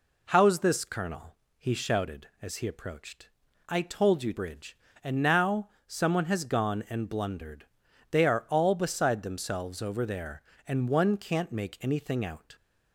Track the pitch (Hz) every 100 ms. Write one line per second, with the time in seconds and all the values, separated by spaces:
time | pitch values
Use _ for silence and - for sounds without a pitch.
0 | _ _ - 175 202 175 180 - - -
1 | 87 80 - _ _ _ 127 113 - 107
2 | 87 73 - _ 104 - 107 - 92 76
3 | - - - _ _ _ - 175 175 -
4 | 208 165 120 101 90 73 - _ _ -
5 | 139 135 147 175 185 208 202 _ _ -
6 | 165 175 160 196 131 120 107 104 - 113
7 | 110 107 101 92 78 73 - _ _ _
8 | _ 156 160 113 - 156 175 185 180 -
9 | 147 110 95 92 - 95 90 90 104 104
10 | 113 95 82 73 _ - - 135 123 147
11 | 190 202 - 165 175 110 101 - 127 147
12 | - 131 95 78 _ - _ _ _